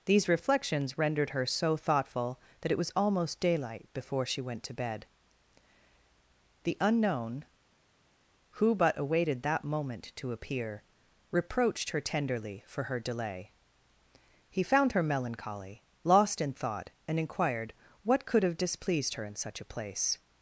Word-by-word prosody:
These 200 0 +6
reflections 165 - +2
rendered 150 -2 +2
her 130 -2 0
so 155 +5 +2
thoughtful 135 -5 0 0.2
that 160 - -1
it - - +3
was 175 -1 -1
almost 190 -5 +2
daylight 145 -11 0
before 130 0 -3
she 135 - -1
went 125 -4 -7
to 135 - -7
bed. 115 -4 -5 1.6
The 170 - -1
unknown, 185 - +2 1.1
who 225 +1 +5
but 170 -5 +4
awaited 150 -3 +1
that 150 +2 0
moment 145 -6 -4
to 125 -3 -5
appear, 115 -3 -6 0.5
reproached 195 +6 +1
her 155 -3 -1
tenderly 120 -11 -3
for 140 - -5
her 125 -3 -3
delay. 115 -6 -5 1.0
He 185 - 0
found 270 +6 +5
her 185 -4 +3
melancholy, 115 -8 -4 0.2
lost 200 +2 +7
in 145 -4 -1
thought, - - -5 0.2
and 160 0 -1
inquired 140 - -1 0.3
what 260 +4 +3
could 225 -4 +4
have 175 -3 +2
displeased 175 -5 0
her 110 - -6
in 105 0 -11
such - - -3
a - - -13
place. - - -1
145 Hz, 145 wpm, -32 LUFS, 125-175 Hz, 1.6 s, lost